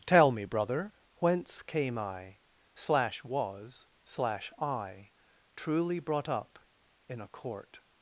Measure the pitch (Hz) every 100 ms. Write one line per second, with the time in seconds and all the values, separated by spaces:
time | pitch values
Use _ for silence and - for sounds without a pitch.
0 | - 180 147 113 101 110 107 135 208 _
1 | _ _ 170 180 - - - 160 135 117
2 | 101 92 92 98 _ _ _ - - 143
3 | 117 - 117 139 104 98 113 - - _
4 | - - 120 101 - - 147 127 98 95
5 | 101 _ _ _ _ - - 156 170 175
6 | 151 147 147 120 - - _ _ _ _
7 | - 120 101 - 127 101 - - _ _